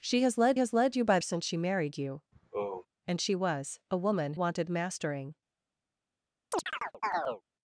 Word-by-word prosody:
She 250 +1 +3
has 255 -3 +4
led 250 +3 +5
has 250 -3 +3
led 245 +3 +4
you 245 -2 +3
by 200 -5 +6
since 170 0 -2
she 175 - -1
married 170 -4 0
you, 140 0 -5 0.8
and 175 -1 -1
she 200 +2 +2
was 160 -7 -2
a - - +3
woman 180 -7 +1
wanted 175 0 -1
mastering!" 160 -5 -3
175 Hz, 140 wpm, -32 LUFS, 160-215 Hz, 0.8 s, by